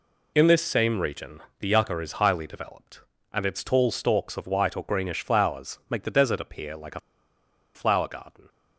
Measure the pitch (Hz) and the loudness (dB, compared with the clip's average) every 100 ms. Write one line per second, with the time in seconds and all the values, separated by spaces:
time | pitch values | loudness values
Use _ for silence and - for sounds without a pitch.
0 | _ _ _ 151 165 165 - 120 113 107 | _ _ _ 4 6 6 4 2 2 2
1 | 80 73 65 78 - _ 98 107 104 85 | -2 -4 -14 -16 -20 _ 2 2 2 -4
2 | 80 - 104 87 78 - - - _ - | -4 2 2 2 -4 -10 -12 -14 _ -20
3 | _ _ _ 104 98 - - 131 127 - | _ _ _ -4 -4 -4 0 2 2 0
4 | 127 104 - - 95 95 98 95 - 101 | 0 0 -2 -10 -4 0 0 -2 -4 -2
5 | 92 85 - 113 92 69 69 - _ 117 | -2 -6 0 2 2 -2 -12 -14 _ -6
6 | - 139 131 95 - - 76 78 78 - | 0 2 2 0 -4 -10 -10 -10 -10 -12
7 | _ _ _ _ _ _ _ - 113 98 | _ _ _ _ _ _ _ -2 0 2
8 | 78 - - - - _ _ | 0 -8 -14 -20 -20 _ _